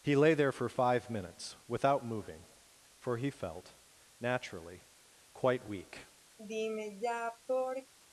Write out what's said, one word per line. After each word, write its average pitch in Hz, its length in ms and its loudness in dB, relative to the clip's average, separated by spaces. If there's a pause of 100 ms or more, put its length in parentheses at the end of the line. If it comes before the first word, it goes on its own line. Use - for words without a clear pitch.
He 143 120 4
lay 151 180 8
there 143 180 4
for 123 160 -2
five 123 440 2
minutes, 92 460 -8 (100)
without 127 360 2
moving, 98 400 -8 (540)
for 120 200 -2
he 135 120 -2
felt, 90 460 -10 (440)
naturally, 92 600 -4 (520)
quite 127 360 0
weak. 98 420 -10 (2000)